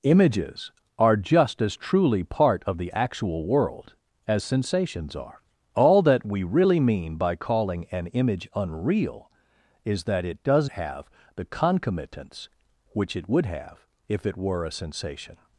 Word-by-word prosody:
Images 145 - +3 0.3
are 110 -1 +6
just 125 - +3
as 105 -3 -1
truly 165 - +2
part 120 - +2
of 95 -3 -3
the 90 0 -6
actual 90 -10 -3
world - - -1 0.3
as 105 -2 0
sensations 130 - -2
are. - - -13 0.3
All 200 - +8
that 135 - +4
we 100 -2 -3
really 175 - +4
mean 95 - 0
by 85 0 -1
calling 95 -4 -2
an 90 -1 -5
image 115 -3 -1
"unreal" 85 -6 -2 0.6
is 100 -5 -3
that 95 -4 -1
it 85 - -8
does 140 0 +3
have - - -9 0.3
the - - -7
concomitants 160 - -3 0.5
which - - -3
it - - -8
would - - +2
have - - -10 0.2
if 105 0 -4
it 105 - -3
were 95 -3 -3
a 80 - -7
sensation. 75 -3 -9
105 Hz, 150 wpm, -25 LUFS, 90-135 Hz, 0.6 s, All